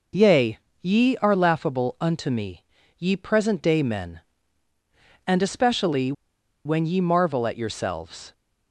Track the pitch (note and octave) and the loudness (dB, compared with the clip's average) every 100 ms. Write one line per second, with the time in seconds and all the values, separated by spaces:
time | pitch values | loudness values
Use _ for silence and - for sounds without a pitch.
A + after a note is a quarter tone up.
0 | _ F3 G#3+ D#3 A#2 G#2+ _ _ F3 G#3+ | _ 2 6 6 2 -4 _ _ 0 2
1 | B3+ B3+ G#3 G3 F3 D#3+ D#3+ B2+ B2 - | 2 2 0 2 2 2 -2 -2 -4 -2
2 | E3 E3 D3 A#2+ G2+ F2 _ _ _ _ | -4 -2 -4 -4 -4 -12 _ _ _ _
3 | F3 F#3+ - G#3+ G#3+ F#3 E3 D#3+ C3+ G#2 | -4 -4 0 0 0 0 0 2 0 -4
4 | F2 E2 _ _ _ _ _ _ _ _ | -8 -14 _ _ _ _ _ _ _ _
5 | _ _ - F#3 F#3+ - B3 A#3+ F3+ C#3 | _ _ -2 0 0 0 0 2 0 0
6 | C3 C#3+ _ _ _ _ D3 D#3 D#3+ F#3 | -2 -4 _ _ _ _ -4 -2 0 0
7 | F3 F3 F3+ C3+ A#2 A2 A2 - G#2 E2 | 2 2 2 0 -2 -4 -8 -4 -6 -6
8 | E2+ - - _ _ _ _ | -12 -18 -20 _ _ _ _